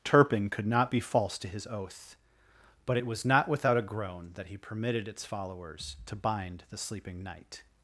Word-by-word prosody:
Turpin 135 -9 +7
could 105 0 -3
not 120 +2 +4
be 125 - +3
false - - +1
to - - -7
his 105 +3 -8
oath; 100 -6 -10 0.7
but 125 - +2
it 120 0 +1
was 115 0 -4
not 135 +4 +7
without 140 -5 +4
a - - +4
groan 95 -4 -8
that 95 -2 -10
he 100 +1 -12
permitted 110 +2 -3
its 110 - -8
followers 90 -7 -8
to 110 - -9
bind 95 -4 -3
the 105 - -13
sleeping 95 -4 -7
knight. 95 -2 -13
105 Hz, 190 wpm, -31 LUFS, 95-120 Hz, 0.7 s, Turpin